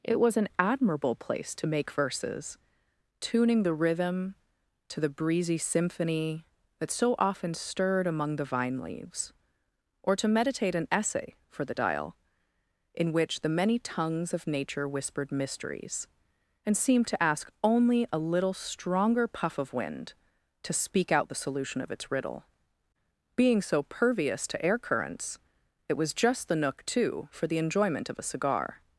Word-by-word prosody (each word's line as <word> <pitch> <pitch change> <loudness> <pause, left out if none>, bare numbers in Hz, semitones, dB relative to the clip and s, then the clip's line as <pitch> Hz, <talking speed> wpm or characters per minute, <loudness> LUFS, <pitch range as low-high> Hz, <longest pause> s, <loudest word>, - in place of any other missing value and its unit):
It 230 - +2
was 235 -2 +5
an 210 -3 +2
admirable 180 - +3
place - - -5
to 165 - -3
make 150 -2 -1
verses, 145 -3 -3 0.6
tuning 235 -1 +4
the 170 -3 +2
rhythm 180 +4 0 0.5
to - - -6
the 155 - +1
breezy 165 +3 0
symphony 165 -1 0 0.4
that 160 - -4
so 245 0 +3
often 185 -3 +1
stirred 190 +2 0
among 150 -3 -1
the 145 - -2
vine 125 -1 -1
leaves; - - -7 0.7
or 190 +1 +3
to 220 - +1
meditate 225 -3 +2
an 170 -2 -1
essay 210 +2 0
for - - -6
"The - - -7
Dial," - - -1 0.8
in 170 -1 0
which 165 -1 +1
the 155 0 0
many 195 +8 +3
tongues 165 -6 -3
of 175 -2 -3
Nature 140 -1 -2
whispered 140 0 -4
mysteries, 135 -1 -4 0.6
and 210 0 +3
seemed 245 +2 +5
to 170 - 0
ask 150 -2 +1
only 240 +2 +5
a 155 - 0
little 175 +4 +1
stronger 205 +6 +1
puff 165 -8 -4
of 135 -1 -4
wind 125 -1 -6 0.5
to - - -4
speak 185 -3 +1
out 150 -2 +4
the - - -5
solution 140 -1 -4
of - - -9
its - - -8
riddle. - - -4 0.9
Being 245 -3 +6
so 160 -5 +1
pervious 240 - +1
to - - -3
air - - +4
currents, - - -3 0.5
it - - +4
was 155 -2 0
just 240 +6 +2
the 170 - +2
nook, 145 -3 -1
too, 225 -10 0
for 165 - -2
the 165 0 -1
enjoyment 160 +1 +1
of - - -8
a - - -9
cigar. - - -1
170 Hz, 160 wpm, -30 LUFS, 155-210 Hz, 0.9 s, Being